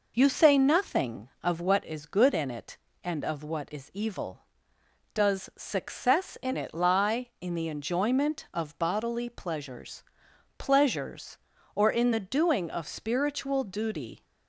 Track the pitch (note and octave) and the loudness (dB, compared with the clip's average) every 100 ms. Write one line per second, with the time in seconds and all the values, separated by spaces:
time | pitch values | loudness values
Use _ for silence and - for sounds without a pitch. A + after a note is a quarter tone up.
0 | _ - C4+ - D#4 C#4+ C4+ E4 - - | _ 4 4 8 8 8 6 4 2 -2
1 | B2 A2+ - _ F3+ E3+ F3 G3 - D#3 | -2 -6 -14 _ -4 -2 2 0 0 -10
2 | - G3 C4 E3+ C3+ A#2 - - _ _ | -4 4 4 4 -4 -6 -12 -20 _ _
3 | F3+ E3 C3+ D3 D3+ D#3 C#3 C#3+ - G3 | -6 -4 -4 -6 -6 -6 -6 -12 -10 -6
4 | A3 F3 G#2 - _ _ _ _ _ _ | -4 -4 -6 -8 _ _ _ _ _ _
5 | _ - G3+ F#3+ - - - F#3+ - - | _ 0 2 0 -8 -16 -6 -6 -6 -4
6 | B3 D#4 - - B3+ E3 C3+ E3 F3+ F#3 | 2 2 0 -8 -6 -4 -6 0 2 2
7 | G#3 A#3 B3 _ F3+ E3+ E3 D3+ C#3+ F3 | 0 -2 -6 _ -6 -4 -4 -4 -2 0
8 | A3 C4 D4 D4+ - - D3+ - E3 G#3 | 2 2 0 -2 -6 -6 -6 -4 -2 0
9 | A#3 A#3 A#3+ - F3+ D#3 C#3 B2+ C#3 - | -2 -4 -6 -8 -6 -4 -6 -12 -12 -16
10 | _ _ _ _ _ _ - C#4 C#4+ D#3+ | _ _ _ _ _ _ 2 4 4 0
11 | C3 - - - _ _ _ - G#3+ A#3 | -6 -10 -16 -18 _ _ _ 2 2 4
12 | A#3+ A3+ F#3 C#4 E4+ A#3 F3 B2+ D3+ - | 2 2 0 0 2 2 0 -6 -8 -10
13 | A3 B3 C#4+ C#4 C4+ C4+ G#3+ G3+ A3 E3 | -4 -2 -2 -4 -2 -2 -2 -4 -4 -4
14 | A2+ A2 _ _ | -8 -12 _ _